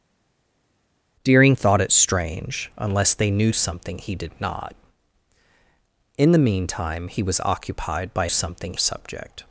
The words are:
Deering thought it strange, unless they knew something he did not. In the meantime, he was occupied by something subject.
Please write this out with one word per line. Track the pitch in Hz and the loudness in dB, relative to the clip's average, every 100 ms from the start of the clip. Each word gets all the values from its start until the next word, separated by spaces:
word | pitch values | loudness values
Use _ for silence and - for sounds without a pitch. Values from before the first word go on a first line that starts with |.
| _ _ _ _ _ _ _ _ _ _ _ _ | _ _ _ _ _ _ _ _ _ _ _ _
Deering | 131 131 135 131 | 4 6 6 6
thought | 104 98 | 4 2
it | 98 | 4
strange, | - - 92 82 82 - - - - | 2 2 0 -4 -8 -8 -10 -10 -8
unless | 107 98 98 | -2 2 2
they | - 104 | 2 0
knew | 101 110 | 2 0
something | - - 87 - 87 | 0 -2 -6 -10 -12
he | - | -10
did | 95 82 - | -8 -10 -8
not. | 101 - - - _ _ _ _ _ _ _ _ _ _ _ _ _ - | -8 -8 -12 -16 _ _ _ _ _ _ _ _ _ _ _ _ _ 2
In | 147 | 4
the | 170 | 6
meantime, | 127 95 87 - 82 80 87 | 4 0 -4 -4 -6 -6 -8
he | - | -4
was | 95 87 | -2 -2
occupied | - 92 - - - 80 92 | -2 -4 -6 -8 -6 -6 -4
by | - 85 | -4 0
something | - 90 85 92 - | 0 -2 -8 -10 -4
subject. | - - - - - - - | -4 -4 -12 -14 -14 -20 -20